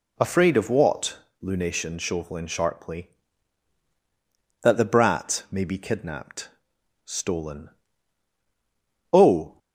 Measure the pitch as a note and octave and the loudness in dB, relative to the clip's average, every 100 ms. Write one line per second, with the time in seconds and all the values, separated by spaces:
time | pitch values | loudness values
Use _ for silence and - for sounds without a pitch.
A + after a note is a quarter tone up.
0 | _ _ A#2 - F3+ A#2+ G2 B2+ B2+ - | _ _ -2 2 4 2 0 2 2 0
1 | - - _ _ F#2 F#2+ F2 - E2 E2 | -8 -12 _ _ -6 -4 -4 -6 -8 -8
2 | - F2+ E2 E2+ E2 - E2+ - - E2+ | -6 -6 -8 -10 -8 -4 -4 -4 -12 -12
3 | - _ _ _ _ _ _ _ _ _ | -14 _ _ _ _ _ _ _ _ _
4 | _ _ _ _ _ _ A#2+ A2 G#2+ A#2 | _ _ _ _ _ _ 2 2 2 4
5 | A2+ D#2+ - - - F#2+ F2+ F#2+ - A2 | 4 0 -4 -8 -6 -6 -4 -6 -6 -8
6 | E2 D2 - - - _ _ _ _ _ | -6 -12 -12 -16 -16 _ _ _ _ _
7 | - - - E2+ D#2 D2 - _ _ _ | -12 -8 -6 -6 -6 -12 -16 _ _ _
8 | _ _ _ _ _ _ _ _ _ _ | _ _ _ _ _ _ _ _ _ _
9 | _ F3+ F3+ E2+ - _ _ | _ 8 8 6 -4 _ _